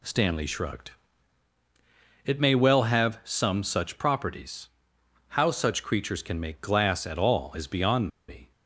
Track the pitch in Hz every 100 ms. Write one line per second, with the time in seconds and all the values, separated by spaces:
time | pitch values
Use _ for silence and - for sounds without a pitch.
0 | - - 98 80 76 - 76 - - -
1 | _ _ _ _ _ _ _ _ _ _
2 | _ _ - 139 143 131 131 135 113 117
3 | 113 110 - - 110 98 98 - 87 -
4 | 147 135 87 - 65 - - _ _ _
5 | _ _ _ - 165 - 123 101 - 107
6 | - 90 - 82 80 80 - 104 101 87
7 | 90 78 107 104 67 - 78 90 92 123
8 | 95 _ - - 60 _